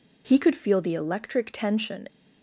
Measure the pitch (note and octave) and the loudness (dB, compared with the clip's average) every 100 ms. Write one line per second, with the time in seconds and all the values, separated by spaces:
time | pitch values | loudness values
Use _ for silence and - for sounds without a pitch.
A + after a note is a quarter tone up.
0 | _ _ - C4+ E4+ C4 G#3 F#3+ F3 E3 | _ _ 4 4 6 2 0 0 0 -4
1 | D#3 G3 A3+ C4 A3 - G#3 G#3+ G#3+ F#3+ | -4 -6 -2 -4 -4 -4 -2 -2 -2 -8
2 | - _ _ _ | -14 _ _ _